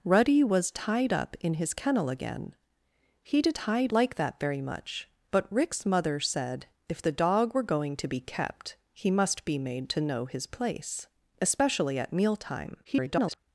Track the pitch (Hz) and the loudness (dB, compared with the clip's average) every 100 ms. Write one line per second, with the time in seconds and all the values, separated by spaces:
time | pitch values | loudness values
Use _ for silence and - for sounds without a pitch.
0 | 175 190 247 285 262 185 180 - - 226 | 6 6 6 6 6 4 2 -4 -2 0
1 | 254 156 - - 170 160 165 - 277 262 | 2 0 -2 -4 -2 0 -2 -2 0 2
2 | 135 131 113 113 - _ _ _ _ _ | 0 -4 -6 -6 -10 _ _ _ _ _
3 | _ _ - 285 330 311 - 226 254 220 | _ _ 0 2 2 -2 -2 0 2 2
4 | 247 - 147 - 147 139 135 95 - - | 2 0 -4 -2 -4 -4 -6 -8 -10 -12
5 | - _ _ 196 190 208 339 - 202 185 | -14 _ _ 0 2 0 0 0 2 2
6 | 160 147 - 151 123 131 - _ - 165 | 2 -2 -2 -4 -4 -8 -12 _ -10 -2
7 | 165 147 170 202 233 262 226 151 147 143 | -2 2 2 4 2 0 0 -2 -2 -6
8 | 143 131 - - - - - - _ - | -4 -6 -6 -6 -6 -6 -16 -18 _ -4
9 | 196 190 190 - - 143 131 123 131 - | 0 2 2 -2 -4 -4 -4 -6 -4 -2
10 | 151 123 127 131 - - 240 - - - | 0 -2 -4 -6 -8 -6 -6 -6 -10 -12
11 | - _ _ _ 185 - 277 - 143 135 | -14 _ _ _ -2 2 2 2 -2 -2
12 | 120 170 208 214 - 120 73 - - - | -2 0 0 0 -6 -8 -8 -14 -4 -2
13 | 131 - 190 - _ | 0 0 0 -4 _